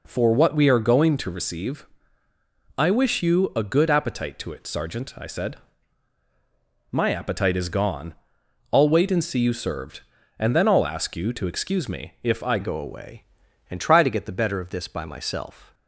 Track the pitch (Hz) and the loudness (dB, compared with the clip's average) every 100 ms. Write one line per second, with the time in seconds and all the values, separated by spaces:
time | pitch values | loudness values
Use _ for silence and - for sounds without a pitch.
0 | - - 117 117 165 151 143 120 110 127 | -6 0 2 4 2 4 4 4 4 4
1 | 160 147 92 90 - 85 104 147 - _ | 4 2 -4 -6 -6 -4 -6 -8 -16 _
2 | _ _ _ _ _ _ _ - 160 220 | _ _ _ _ _ _ _ 0 2 2
3 | 262 - 170 175 190 113 104 139 156 147 | 2 0 2 2 2 -2 0 2 4 2
4 | 117 - 73 - - 76 - - 80 117 | 0 -6 -8 -6 -10 -10 -6 -6 -4 -6
5 | 127 - 73 - 98 - _ _ _ _ | -8 -12 -10 -6 -6 -8 _ _ _ _
6 | _ _ _ _ _ _ _ _ _ 131 | _ _ _ _ _ _ _ _ _ -2
7 | 202 87 82 92 95 92 87 98 101 73 | 0 -2 -4 0 0 0 -2 0 0 -2
8 | 82 - _ _ _ _ _ 123 151 165 | -10 -14 _ _ _ _ _ 4 6 4
9 | 190 180 160 127 120 117 - 69 71 - | 2 0 0 0 0 0 -4 -6 -10 -16
10 | _ _ _ - 113 139 214 170 78 80 | _ _ _ -2 0 2 4 4 2 -4
11 | - 85 98 127 92 - - 98 139 76 | -6 -4 -4 -2 -4 -4 -4 -4 -4 -8
12 | 78 _ 120 113 123 110 95 78 73 - | -10 _ -2 -2 -2 -2 -2 -6 -8 -12
13 | - 110 _ _ _ _ _ - - 165 | -14 -18 _ _ _ _ _ -8 4 6
14 | 139 104 - 98 110 98 87 90 - 85 | 6 0 -4 -2 -2 -2 -4 -8 -6 -10
15 | 82 67 - 85 - - - _ | -10 -8 -6 -6 -8 -14 -20 _